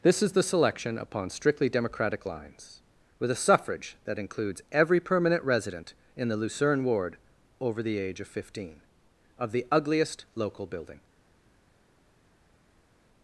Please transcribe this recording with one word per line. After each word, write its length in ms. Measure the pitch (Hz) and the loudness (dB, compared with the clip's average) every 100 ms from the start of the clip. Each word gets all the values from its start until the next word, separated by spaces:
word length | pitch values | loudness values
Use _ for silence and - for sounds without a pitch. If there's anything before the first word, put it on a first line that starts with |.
This 200 | 175 185 | 4 4
is 80 | 208 | 2
the 100 | 190 | 2
selection, 560 | 175 175 127 - 117 113 | 2 4 2 2 -6 -6
upon 320 | - 107 92 | -6 -6 -6
strictly 400 | - 147 147 131 | 2 2 4 2
democratic 560 | 123 117 - 107 101 | 2 -2 -2 -2 -2
lines, 560 | 95 80 73 - - - _ _ _ _ | -6 -10 -14 -20 -20 -20 _ _ _ _
with 100 | 120 | -2
a 60 | 123 | 0
suffrage 640 | - 196 - 85 - - - | 6 4 4 -8 -10 -14 -8
that 120 | 104 | -6
includes 440 | 98 - 104 90 - | -6 -4 -4 -6 -2
every 300 | 147 160 175 | 2 4 2
permanent 420 | - 185 170 170 | 2 2 2 0
resident 500 | 135 120 101 87 80 - _ - | 2 0 0 -10 -14 -20 _ -4
in 140 | 120 | -2
the 80 | 107 | -2
Lucerne 480 | 110 - 147 139 127 | -4 0 2 2 2
ward 320 | 110 90 - _ _ _ _ | 0 -2 -8 _ _ _ _
over 220 | 127 110 | -4 -2
the 160 | 113 104 | -2 -2
age 240 | 95 90 | -4 -6
of 60 | 101 | -8
fifteen, 540 | 107 - - 90 76 _ _ _ _ _ - | -10 -10 -12 -12 -14 _ _ _ _ _ -8
of 140 | 120 | -2
the 140 | 120 120 | -2 2
ugliest 540 | 156 147 156 156 - - - | 2 4 0 0 -4 -12 -4
local 320 | 104 - 95 | -4 -4 -8
building. 340 | 90 76 71 _ _ _ _ _ _ _ _ _ _ _ _ _ _ _ _ _ _ _ _ _ _ | -8 -10 -16 _ _ _ _ _ _ _ _ _ _ _ _ _ _ _ _ _ _ _ _ _ _